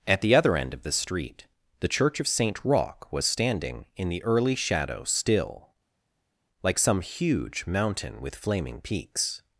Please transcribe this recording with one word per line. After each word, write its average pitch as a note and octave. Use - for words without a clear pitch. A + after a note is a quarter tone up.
At G2
the A2
other C#3
end C2
of -
the -
street -
the -
church -
of D3
Saint -
Roch A#2+
was C#2+
standing D2+
in F#2+
the F2
early A#2+
shadow D2
still, -
like F#2
some G2
huge A2+
mountain G#2
with C3+
flaming F2+
peaks. -